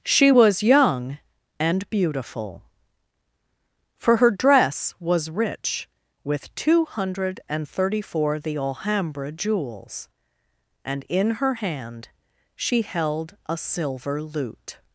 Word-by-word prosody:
She 280 - +7
was 225 -7 +7
young 150 - +4 0.4
and 170 +5 0
beautiful; 135 - -3 1.3
for 235 0 +4
her 240 +1 +6
dress 255 - +4
was 170 -2 -1
rich 215 +7 -3 0.3
with 145 0 -5
two 325 +1 +3
hundred 190 -6 -4
and 155 0 -4
thirty 190 +6 -1
four 155 -5 -2
THE 150 0 -5
ALHAMBRA. 145 0 -3
jewels, 160 - -5 0.8
and 135 0 -5
in 190 +7 +1
her 265 +3 0
hand 135 - -7 0.5
she 240 -2 +1
held 160 -2 -4
a 165 - -3
silver 145 -2 -4
lute. 150 -6 -8
165 Hz, 110 wpm, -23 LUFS, 145-215 Hz, 1.3 s, She